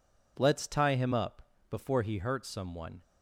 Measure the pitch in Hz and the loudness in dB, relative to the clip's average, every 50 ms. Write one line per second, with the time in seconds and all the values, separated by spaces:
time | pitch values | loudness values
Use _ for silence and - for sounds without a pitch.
0 | _ _ _ _ _ _ _ - 123 143 151 - - - - 151 147 143 135 127 | _ _ _ _ _ _ _ 4 4 4 4 2 -4 -4 0 2 4 4 4 2
1 | 127 127 120 117 95 95 - - - _ _ _ _ _ - 110 - - 135 127 | 2 2 2 0 0 -2 -6 -14 -20 _ _ _ _ _ -10 -8 -2 0 2 2
2 | 104 110 110 98 85 123 135 127 - - - 104 92 90 85 82 82 90 95 92 | 2 0 -2 -2 -2 -4 -4 -4 -6 -8 -8 -8 -8 -8 -8 -8 -10 -10 -12 -14
3 | - _ _ _ | -18 _ _ _